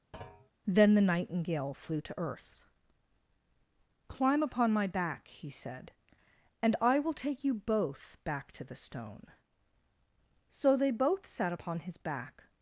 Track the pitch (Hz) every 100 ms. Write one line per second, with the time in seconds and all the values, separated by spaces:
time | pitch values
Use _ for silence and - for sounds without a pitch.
0 | _ - - - _ _ - 190 208 208
1 | 196 170 - 175 165 156 139 135 - 156
2 | - - 160 - - - _ _ _ _
3 | _ _ _ _ _ _ _ _ _ _
4 | _ - 262 294 302 240 233 214 196 185
5 | 175 143 - - 147 - - 127 - _
6 | _ _ _ _ _ _ 226 214 240 277
7 | 302 - 269 269 277 226 - 220 156 139
8 | - - - 143 - - 131 120 - 131
9 | 107 80 - - _ _ _ _ _ _
10 | _ _ _ _ _ - 277 269 277 220
11 | 269 392 - - 180 175 - 170 180 -
12 | 165 139 131 - _ _